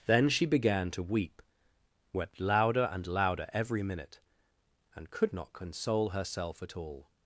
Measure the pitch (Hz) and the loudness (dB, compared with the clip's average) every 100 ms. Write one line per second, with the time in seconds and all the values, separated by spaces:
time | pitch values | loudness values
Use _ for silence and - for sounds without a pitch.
0 | - 117 143 - 165 143 110 98 90 90 | 6 6 6 4 2 4 4 2 -2 -4
1 | 90 110 85 - _ _ _ _ _ _ | -2 0 -2 -8 _ _ _ _ _ _
2 | _ 95 85 - 92 104 113 120 120 92 | _ -6 -6 -4 2 4 4 2 0 -2
3 | 87 92 95 87 78 107 117 110 98 87 | -4 0 2 0 -4 -4 -2 -2 -2 -6
4 | 71 - _ _ _ _ _ _ _ - | -10 -18 _ _ _ _ _ _ _ -16
5 | 127 - 220 92 - - 87 80 - 110 | -12 -2 -2 -2 -10 -12 -12 -8 -2 0
6 | 107 98 95 - 85 - 90 90 80 69 | 0 -2 -6 -6 -6 -8 -12 -10 -10 -12
7 | - _ | -18 _